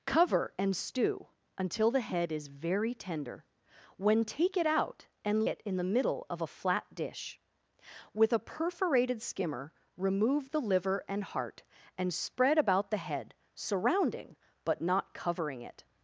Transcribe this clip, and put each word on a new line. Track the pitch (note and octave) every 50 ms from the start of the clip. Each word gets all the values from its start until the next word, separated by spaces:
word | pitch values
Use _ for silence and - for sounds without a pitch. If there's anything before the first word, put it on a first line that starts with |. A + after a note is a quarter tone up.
| _
Cover | - - D#4 F4 - G#3 E3+ C3 - _
and | - G3 G3 F#3
stew | - - - - B3+ A#3+ D#3+ A#2+ - - _ _ _ _ _ _
until | - F#3 F3+ - - A3 A#3
the | A#3 C4
head | A3 G3+ F#3 F3 E3+ D#3+
is | D#3 D3+ D3
very | C#3+ C#3 C#3 D#3 E3 F3+ G3+ A3 A#3 B3
tender, | - - F#3 E3 D3+ C#3+ B2+ G2+ - _ _ _ _ _ _ - - - - -
when | - F#3+ G#3 A3 A3+ A3+
take | A3 - - E4 F#4+ -
it | F4+ E4
out | D#4 D#4 C#4+ D#3 - - - - _ _ _ -
and | G#3 G#3 A3 A3
it | - - - _
in | G#3 F#3+
the | F#3 F3+
middle | F#3 G3+ B3 C4 F#3 C#3+ - - _
of | - D#3
a | E3
flat | D#3 - - - F#3 F3+ G#3 - _ E3
dish. | - D#3 B2+ - - - - - _ _ _ _ _ _ _ _ _ - - - - - - _
With | G#3+ A3 A3 A#3+
a | G#3+
perforated | - - - - D#4+ F4+ F4+ - G4 F4 D4 A#3+ B3+ A#3+ B3 G#3+
skimmer | - - - - F3+ D#3+ C#3 B2 C#3 D#3+ _ _ _ _ _
remove | - F#3 G3 G3 G3 G#3 B3 C#4 D4 C4+ C4+
the | - D#4
liver | B3 G#3 F#3+ F#3 F3+ G3 F#3+ G3+ -
and | - G3+ G#3 G3
heart | - - D3 B2 A2+ - - _ _ _ - - - _
and | - F#3 F3+ E3+
spread | - - - _ - B3+ C4+ D#4
about | D#4 A#3+ G3+ F#3 F#3+ G3+ _
the | G#3+
head, | F#3+ D#3+ D#3+ D3+ C3+ A2 - - _ _ _ _
surrounding, | - - - G#3 F#3 F#3 A#3+ D#4+ G4+ F4+ A#3+ - - - - - _ _ _ _ _ _
but | D#3+ D3+ -
not | E3+ F3 F#3+ G3 - _ _
covering | - - F3 E3+ E3+ D#3+ D3+ C3+ A#2+
it. | A#2+ - - - _ _ _ _